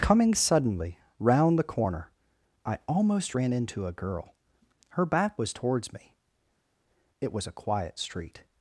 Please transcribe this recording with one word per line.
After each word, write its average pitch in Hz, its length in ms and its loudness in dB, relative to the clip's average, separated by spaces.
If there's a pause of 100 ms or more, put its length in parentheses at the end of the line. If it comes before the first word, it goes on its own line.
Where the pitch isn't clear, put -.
Coming 226 320 6
suddenly 107 640 0 (220)
round 147 400 6
the 156 40 0
corner 90 460 -4 (560)
I 110 220 -4
almost 202 480 0
ran 127 180 0
into 120 340 -4
a 90 60 -4
girl. 92 420 -8 (580)
Her 180 140 0
back 170 380 -2
was 113 140 -4
towards 123 400 -4
me. - 240 -20 (1040)
It 120 100 -2
was 101 160 -6
a 90 60 -12
quiet 101 440 -4
street. - 460 -10 (180)